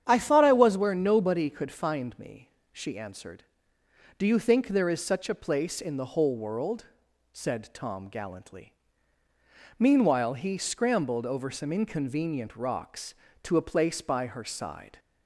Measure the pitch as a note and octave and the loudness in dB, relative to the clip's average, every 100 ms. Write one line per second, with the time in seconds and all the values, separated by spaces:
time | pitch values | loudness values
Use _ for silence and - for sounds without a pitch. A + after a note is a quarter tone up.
0 | - A#3+ - D4 D4 B3+ A#3+ F#3+ G3+ F#3 | 4 2 6 6 8 8 6 6 0 0
1 | F#3+ A3 F#3 F3 D3 - C3+ - E3 D3+ | 4 4 4 0 -2 -4 -8 -4 -4 -2
2 | B2 - G#2 G#2+ _ _ _ - - G#2 | -6 -10 -18 -18 _ _ _ -12 -10 -8
3 | G#2+ F#2+ F2+ E2+ _ _ _ _ _ _ | -12 -12 -16 -16 _ _ _ _ _ _
4 | - _ G3+ A3+ - B3 A#3+ G3 F3+ E3 | -20 _ 0 2 4 2 2 0 0 -2
5 | - F#3 - - - C#3+ E3+ - E3+ C#3 | -2 -4 -2 -6 -2 -2 -2 -6 -6 -6
6 | B2+ - D3+ A#2+ G#2+ A2+ D#3+ A#3 - _ | -4 2 2 0 -6 -4 -4 -6 -10 _
7 | _ _ _ - D3+ A#2 A2 - B2 F#2+ | _ _ _ -8 -6 -6 -8 -10 -8 -8
8 | F#2+ A2 G2+ F#2 - F#2+ - _ _ _ | -10 -10 -10 -12 -18 -20 -20 _ _ _
9 | _ _ _ _ _ - - _ A#3+ C#4+ | _ _ _ _ _ -20 -20 _ 4 6
10 | G3 C3 A#2 C3 F#3 F#3+ - - A#3 A#3 | 6 4 0 -2 -6 -4 -6 -2 0 0
11 | C3 A#2+ A#2+ C3+ C3 - D3 F3+ A3 D#3+ | 0 -2 -2 -4 -6 -6 -4 -4 -4 -4
12 | C3+ D3 E3 D3 G#2+ A2 B2 G2+ - - | -4 -4 -4 -4 -8 -6 -6 -6 -8 -14
13 | - - _ _ - E3 D#3 E3+ E3 - | -16 -18 _ _ 0 0 2 0 0 -2
14 | - C3 B2 A#2+ G#2+ - E2+ E2 - - | -4 -4 -4 -8 -12 -10 -10 -10 -18 -20
15 | _ _ | _ _